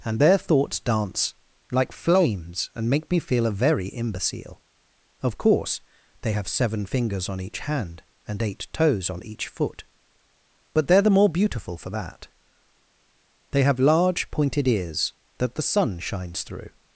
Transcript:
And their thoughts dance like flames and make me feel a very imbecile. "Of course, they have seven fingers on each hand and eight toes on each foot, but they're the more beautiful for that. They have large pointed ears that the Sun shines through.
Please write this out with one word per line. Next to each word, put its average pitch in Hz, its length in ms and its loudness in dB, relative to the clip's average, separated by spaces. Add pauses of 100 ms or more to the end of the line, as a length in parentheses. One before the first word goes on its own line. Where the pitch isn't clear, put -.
And 110 160 -2
their 165 180 6
thoughts - 420 0
dance 107 560 -2 (360)
like 131 200 0
flames 107 840 0
and 113 140 -2
make 147 220 -2
me 175 80 2
feel 123 260 0
a 113 60 0
very 107 360 0
imbecile. 101 760 -6 (600)
"Of 123 160 -2
course, 131 420 2 (420)
they 113 100 -2
have 101 180 -2
seven 104 380 -2
fingers 101 440 -2
on 95 120 -6
each - 200 -10
hand 101 420 -6 (240)
and 104 140 -4
eight 107 320 -4
toes 120 380 2
on 85 120 -8
each - 260 -10
foot, - 340 -4 (920)
but 151 140 2
they're 196 220 6
the 196 100 6
more 202 100 6
beautiful 147 480 -2
for - 140 -10
that. 98 380 -8 (1200)
They 135 120 2
have 131 160 2
large 165 500 4
pointed 143 380 0
ears 90 460 -2 (260)
that 120 160 -2
the - 120 -4
Sun 117 320 0
shines 87 440 -6
through. 85 280 -12 (240)